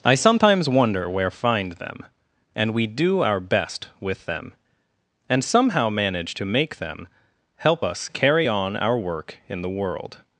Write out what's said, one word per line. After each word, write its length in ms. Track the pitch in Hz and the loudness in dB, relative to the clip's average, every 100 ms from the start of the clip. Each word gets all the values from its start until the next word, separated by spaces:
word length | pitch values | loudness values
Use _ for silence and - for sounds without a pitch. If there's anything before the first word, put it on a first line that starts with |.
I 120 | 120 | 4
sometimes 520 | 135 226 226 214 190 143 | 4 4 6 4 4 2
wonder 400 | 131 117 95 90 | 2 2 0 -2
where 220 | 92 92 | -2 -2
find 440 | - 120 110 92 | 0 0 0 -4
them. 260 | 87 - - - _ _ _ _ | -8 -12 -14 -18 _ _ _ _
And 180 | - 110 | -4 -2
we 140 | 110 113 | 0 -2
do 340 | 110 175 190 | 0 0 2
our 180 | 113 101 | 0 -2
best 480 | 92 107 85 - - _ | 0 0 0 -10 -16 _
with 280 | 95 95 - | -6 -6 -6
them, 280 | 80 85 _ _ _ _ _ _ _ _ | -8 -8 _ _ _ _ _ _ _ _
and 160 | 127 | 0
somehow 460 | - 233 262 165 113 | 4 4 4 2 0
manage 440 | 104 101 90 82 - | 0 -2 -2 -6 -6
to 100 | 98 | -2
make 320 | 120 156 - | -2 -2 -6
them 280 | 82 73 87 _ _ _ _ _ | -10 -10 -16 _ _ _ _ _
help 300 | 156 165 | 2 2
us 240 | 92 87 - | -2 -4 -10
carry 400 | - 135 160 | 0 2 4
on 300 | 147 104 95 | 2 0 -2
our 240 | 104 104 120 | 0 0 0
work 400 | 90 80 - - _ | -2 -6 -10 -20 _
in 140 | 95 | -6
the 80 | 92 | -4
world. 480 | 98 95 87 - - _ | -4 -4 -4 -10 -16 _